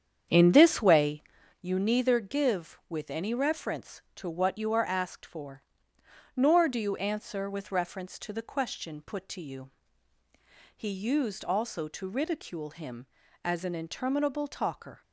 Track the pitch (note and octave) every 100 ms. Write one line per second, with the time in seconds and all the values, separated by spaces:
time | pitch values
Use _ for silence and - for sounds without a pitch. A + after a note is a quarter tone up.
0 | _ _ _ E3+ F3 A3+ E4 - G3+ D#3+
1 | D3 D3+ _ _ - _ F3 F#3 G#3 A#3+
2 | B3 A#3+ G3 C#4+ C#4 F#3+ E3 - _ D#3+
3 | - D3 G3+ A#3+ C#4 D#4+ - D3 - -
4 | _ - F3 E3 F#3 G3 G#3+ A3 - F#3
5 | F3+ - - E3 C#3+ C3+ _ _ _ _
6 | _ - - - C#4 E4+ E4 A#3 G#3 F#3+
7 | G3+ G#3 - G3+ G3+ G3 G3 F#3 F3 G3
8 | F3+ - - G#3 - - B3 - E3 D3+
9 | - G3 - - D3+ C3+ C3 _ _ _
10 | _ _ _ _ _ - - _ G#3+ F#3+
11 | G#3+ D4 A#3+ F#3+ D#3+ G3 A#3 - D#3 -
12 | F#3+ A3 D#4+ E4+ - E3 D3+ E3 D3 A#2+
13 | B2+ _ _ _ E3+ F3 F3+ E3+ E3 -
14 | B3+ C#4 C#4+ C#4 D4 - F#3 D3 - A2+
15 | _